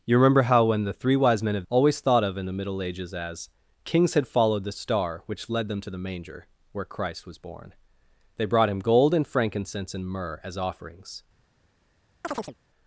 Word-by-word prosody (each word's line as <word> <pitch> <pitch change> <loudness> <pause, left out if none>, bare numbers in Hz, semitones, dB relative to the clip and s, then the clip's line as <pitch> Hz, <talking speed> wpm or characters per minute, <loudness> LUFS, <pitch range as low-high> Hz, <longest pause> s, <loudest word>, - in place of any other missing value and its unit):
You 120 +1 +4
remember 135 +1 +7
how 120 -2 +5
when 110 -2 +1
the 100 -1 -3
three 130 +1 +1
Wise 120 -5 +3
Men 105 -1 0
of 95 -3 -5
always 145 +4 +4
thought 125 -5 +4
of 100 -1 -3
in 95 -1 -5
the 95 - -6
Middle 95 0 -5
Ages 90 0 -7
as 85 -1 -8 0.4
Kings 170 0 +2
had 145 -4 +3
followed 110 -4 +2
the 100 - -6
star - - -3
which - - -9
led 115 -1 -2
them 105 -2 -5
to 100 - -11
the 95 - -9
manger 90 -2 -10 0.2
where - - -7
Christ - - -8
was - - -15
born, - - -16 0.6
they 110 - -1
brought 115 0 +4
Him 100 -1 -3
gold 120 - +5
and 155 -4 +2
frankincense 105 -5 -3
and 95 -1 -7
myrrh 90 -5 -7
as 95 -1 -10
offerings. 95 -2 -9
105 Hz, 195 wpm, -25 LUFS, 95-120 Hz, 0.6 s, remember